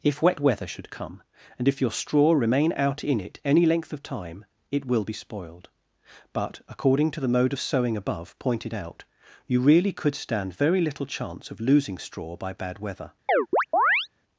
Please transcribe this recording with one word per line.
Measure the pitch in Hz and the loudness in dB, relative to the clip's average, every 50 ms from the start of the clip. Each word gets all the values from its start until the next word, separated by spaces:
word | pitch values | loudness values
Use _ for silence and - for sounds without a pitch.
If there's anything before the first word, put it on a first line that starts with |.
| - | 0
If | 147 139 - 160 | 0 0 4 2
wet | 180 180 - | 2 2 4
weather | 143 139 110 - 95 | 2 2 2 2 -4
should | 90 - - - - | -10 -10 -12 -14 -14
come, | - - 98 80 87 98 _ _ _ _ - - - - | -10 -10 -10 -10 -10 -16 _ _ _ _ -20 -20 -8 0
and | 123 | 0
if | 135 135 - | 0 2 2
your | 135 117 | -2 -2
straw | - - - - - 147 143 160 170 | -2 -6 -6 0 4 4 6 6 4
remain | 147 117 113 123 139 151 170 - | 4 2 2 2 2 2 0 0
out | - 143 139 139 - - | 0 0 -2 -2 -2 -2
in | 143 135 107 | -2 -2 -2
it | 90 92 - - _ | -2 -8 -14 -6 _
any | 139 151 170 175 | 4 4 6 6
length | 160 165 170 160 - 156 | 4 2 0 -2 -6 -12
of | 143 | -12
time, | - - 139 110 90 82 82 101 107 _ _ _ _ _ | -10 -10 -8 -8 -8 -10 -12 -14 -18 _ _ _ _ _
it | 139 143 143 | -4 -4 0
will | 127 123 113 101 | 2 0 0 0
be | 113 104 | -2 -8
spoiled; | - - _ 117 101 90 82 82 90 - _ _ _ _ _ _ _ _ - - - _ _ _ | -10 -10 _ -10 -10 -10 -12 -14 -18 -20 _ _ _ _ _ _ _ _ -20 -20 -20 _ _ _
but, | 113 101 - - - _ | -4 -4 -4 -8 -16 _
according | - - - - 135 135 139 151 160 | -18 -14 0 2 2 4 4 2 0
to | - 151 | 0 -2
the | 135 | -2
mode | 123 123 123 127 131 | 0 2 2 2 2
of | 139 135 | 0 -4
sowing | - - - 131 123 120 113 104 | -4 -2 0 0 0 0 -2 -2
above | 101 - 104 82 85 - _ _ | -2 -4 -4 -4 -8 -12 _ _
pointed | - 127 120 113 - 113 117 | -2 -2 -2 0 -4 -6 -8
out, | 104 85 85 - - - _ _ _ _ - - - _ | -6 -8 -10 -12 -16 -20 _ _ _ _ -20 -20 -20 _
you | - 123 123 | 0 0 4
really | 127 143 156 170 185 202 | 6 6 6 6 4 2
could | 180 - - 151 139 | -4 0 -2 -2 -2
stand | - - - 120 104 95 95 90 | -2 -6 -2 -2 -2 -2 -4 -2
very | - 139 156 185 190 | 0 2 2 4 2
little | 170 156 143 - 143 | 0 0 -2 -6 -8
chance | 131 - - 131 90 85 - - - | -8 -6 -8 -6 -8 -8 -10 -12 -14
of | 107 95 | -10 -4
losing | 110 127 143 147 139 - 92 87 | 2 4 4 4 4 2 -8 -10
straw | - - - 98 85 82 87 - | -10 -12 -10 -10 -8 -8 -8 -8
by | 95 95 92 | -8 -8 -6
bad | - 95 92 90 | -6 -8 -8 -6
weather. | 95 104 104 92 - - 78 _ _ _ - 679 - - _ - 698 - _ - 762 1017 - - 831 807 - _ _ _ _ _ | -6 -6 -8 -6 -8 -12 -14 _ _ _ 2 2 2 2 _ 0 -2 0 _ 0 2 2 2 2 0 -2 -8 _ _ _ _ _